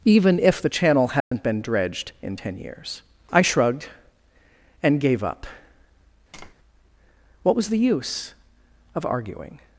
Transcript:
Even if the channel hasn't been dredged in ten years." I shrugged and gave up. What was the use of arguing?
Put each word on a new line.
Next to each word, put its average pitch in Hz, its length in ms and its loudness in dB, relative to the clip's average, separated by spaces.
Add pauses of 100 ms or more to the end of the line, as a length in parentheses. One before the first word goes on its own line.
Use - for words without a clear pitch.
Even 196 360 6
if 185 220 4
the 151 80 0
channel 139 400 2
hasn't - 340 -4
been 110 180 -2
dredged 101 500 -4 (120)
in 98 120 -8
ten 95 240 -10
years." - 440 -14 (300)
I 180 100 4
shrugged 131 480 0 (960)
and 147 180 2
gave 127 240 2
up. - 220 -6 (2000)
What 185 140 2
was 208 140 -2
the 220 100 0
use 226 540 -2 (600)
of 160 100 -6
arguing? 120 560 -6 (180)